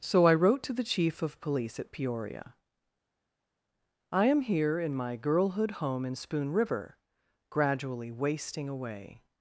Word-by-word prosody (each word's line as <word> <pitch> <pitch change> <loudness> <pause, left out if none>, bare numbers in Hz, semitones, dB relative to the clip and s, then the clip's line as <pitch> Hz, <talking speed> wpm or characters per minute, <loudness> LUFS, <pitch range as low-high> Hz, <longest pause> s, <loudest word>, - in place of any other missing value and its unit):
So 180 -3 +6
I 165 - +10
wrote 190 - +5
to 255 - -4
the 250 +1 -1
Chief 170 -8 0
of 155 -2 -4
Police 135 -6 -3
at - - -8
Peoria: 120 -6 -6 1.6
"I 195 +5 +4
am 290 +2 +5
here 165 - +1
in 150 -5 -2
my 125 -1 -4
girlhood 185 - +1
home 130 -9 -3
in 130 0 -5
Spoon 145 +1 -4
River, 220 +6 -1 0.5
Gradually 135 -5 -1
wasting 145 +3 -3
away. 120 -7 -9
150 Hz, 145 wpm, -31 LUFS, 130-185 Hz, 1.6 s, I